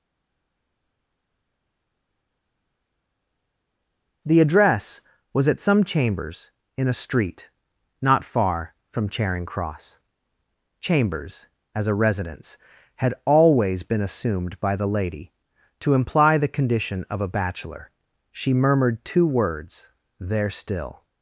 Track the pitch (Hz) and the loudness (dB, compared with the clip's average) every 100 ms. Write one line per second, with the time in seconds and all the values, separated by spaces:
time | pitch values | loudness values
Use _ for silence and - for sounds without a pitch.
0 | _ _ _ _ _ _ _ _ _ _ | _ _ _ _ _ _ _ _ _ _
1 | _ _ _ _ _ _ _ _ _ _ | _ _ _ _ _ _ _ _ _ _
2 | _ _ _ _ _ _ _ _ _ _ | _ _ _ _ _ _ _ _ _ _
3 | _ _ _ _ _ _ _ _ _ _ | _ _ _ _ _ _ _ _ _ _
4 | _ _ 147 165 156 185 202 107 - - | _ _ 2 4 6 4 4 2 -4 -10
5 | _ _ _ 135 139 - - 202 202 160 | _ _ _ 0 2 2 2 2 2 0
6 | 120 90 76 - - _ _ - 131 120 | 0 -2 -6 -12 -18 _ _ -4 -2 -2
7 | - 127 95 - - _ _ _ _ _ | 0 0 -2 -6 -20 _ _ _ _ _
8 | 131 135 - 123 98 85 82 _ _ - | 2 2 2 0 0 -2 -8 _ _ -6
9 | 104 - 101 90 87 - 82 76 - - | -4 -2 -2 -2 -6 -6 -8 -8 -16 -16
10 | _ _ _ _ _ _ _ _ - 165 | _ _ _ _ _ _ _ _ 0 0
11 | 110 80 76 - - _ _ 107 104 101 | 0 -4 -10 -16 -20 _ _ -4 -2 2
12 | 110 101 85 76 - - _ _ _ - | 2 2 -4 -8 -10 -10 _ _ _ -2
13 | 127 - - 151 165 135 98 92 - 110 | -2 -2 2 6 6 6 2 -2 -2 -2
14 | 101 - 120 98 90 85 98 98 101 104 | -2 -2 -2 -2 -4 -4 -2 -2 0 0
15 | 110 73 - _ _ _ _ _ 147 135 | -2 -6 -16 _ _ _ _ _ 0 2
16 | 123 156 151 156 139 - 127 113 - 95 | 2 2 4 4 0 -2 0 0 -2 -6
17 | - 101 98 101 92 - 85 73 - _ | -6 -4 -4 -2 -4 -6 -12 -14 -18 _
18 | _ _ _ - 135 127 135 139 127 117 | _ _ _ -6 0 2 2 2 2 -2
19 | - 180 170 127 98 78 78 - - _ | -2 2 2 2 0 -4 -10 -16 -16 _
20 | _ _ 92 107 104 - - 92 69 - | _ _ -4 -2 -2 -4 -4 -6 -6 -12
21 | _ _ | _ _